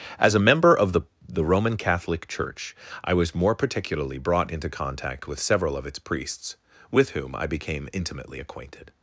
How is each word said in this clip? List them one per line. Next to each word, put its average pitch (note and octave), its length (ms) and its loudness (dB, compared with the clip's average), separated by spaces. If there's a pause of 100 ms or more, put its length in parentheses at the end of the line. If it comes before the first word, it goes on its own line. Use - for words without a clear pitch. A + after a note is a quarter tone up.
(180)
As G#2 160 6
a G#2+ 40 6
member D#3+ 380 8
of F#2+ 160 2
the E2+ 80 4 (260)
the E2 180 0
Roman G#2 320 2
Catholic F2 500 -2
Church - 480 -8 (300)
I F2+ 80 0
was F2 200 2
more F#2 220 2
particularly D2+ 640 -4
brought E2+ 340 0
into D#2+ 180 -6
contact C2+ 600 -8
with C#2+ 100 -8
several F2 380 0
of C2+ 80 -8
its C#2 140 -10
priests, - 580 -8 (320)
with B2+ 220 4
whom C2 240 -6
I D#2+ 120 -4
became D2+ 460 -4
intimately C2+ 480 -6
acquainted. - 520 -16 (120)